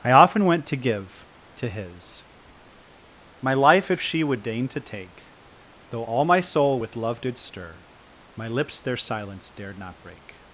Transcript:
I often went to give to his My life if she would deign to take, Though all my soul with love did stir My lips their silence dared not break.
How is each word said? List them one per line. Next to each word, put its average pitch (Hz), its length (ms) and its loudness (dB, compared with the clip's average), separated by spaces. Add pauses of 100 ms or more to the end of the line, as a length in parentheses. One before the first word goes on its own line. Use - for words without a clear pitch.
I 120 80 2
often 180 340 8
went 165 220 2
to - 80 -2
give 110 520 -4 (300)
to 123 120 -6
his 92 560 -12 (1160)
My 131 120 0
life 151 380 6
if 180 100 0
she 160 220 -2
would 135 180 0
deign 120 280 -4
to - 100 -8
take, 95 480 -14 (600)
Though 117 160 -8
all 117 220 0
my 175 160 4
soul 143 400 2
with - 180 -8
love 113 240 -4
did 127 180 -6
stir 85 460 -14 (500)
My 113 140 -10
lips 135 320 -4
their 127 160 -4
silence 101 540 -8
dared 98 280 -14
not 90 220 -16
break. - 360 -20 (160)